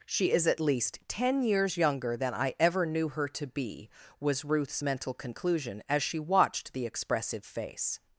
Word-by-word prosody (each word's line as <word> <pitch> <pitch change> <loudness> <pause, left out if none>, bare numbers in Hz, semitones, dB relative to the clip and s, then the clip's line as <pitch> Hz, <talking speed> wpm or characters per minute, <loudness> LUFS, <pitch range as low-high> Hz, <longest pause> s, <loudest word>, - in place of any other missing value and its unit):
"She 190 - +2
is 170 -1 +4
at - - +4
least 135 -8 +1
ten 255 +4 +1
years 195 -5 +2
younger 135 -7 +1
than 130 -1 -1
I 135 +1 -1
ever 175 +2 +4
knew 160 0 -1
her 145 0 -2
to 145 +1 -6
be," 120 -5 -6 0.3
was 145 0 0
Ruth's 145 -2 0
mental 135 -2 -2
conclusion 130 - -3
as 145 0 +2
she 160 - -1
watched 190 +5 +3
the 130 -2 -3
expressive 115 - -2
face. - - -4
145 Hz, 175 wpm, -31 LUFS, 130-170 Hz, 0.3 s, is